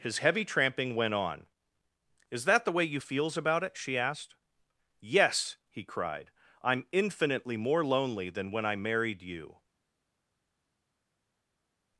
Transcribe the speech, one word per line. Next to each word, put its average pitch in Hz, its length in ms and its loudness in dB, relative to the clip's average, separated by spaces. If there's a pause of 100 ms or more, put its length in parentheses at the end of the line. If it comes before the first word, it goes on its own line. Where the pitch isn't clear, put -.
His 117 160 -4
heavy 175 260 2
tramping 131 520 0
went 113 180 2
on. 87 320 -2 (840)
"Is 123 140 -6
that 220 200 4
the 202 60 0
way 170 120 2
you 147 160 -2
feels 147 380 -2
about 160 280 0
it?" 190 120 -10
she 131 220 -4
asked. 135 380 -4 (680)
"Yes!" 147 560 4 (100)
he - 160 -12
cried. 78 480 -4 (300)
"I'm 127 320 0
infinitely 147 640 0
more 143 260 2
lonely 127 460 0
than 95 200 -4
when 107 140 -2
I 107 120 0
married 110 460 -2
you! 85 380 -12 (2500)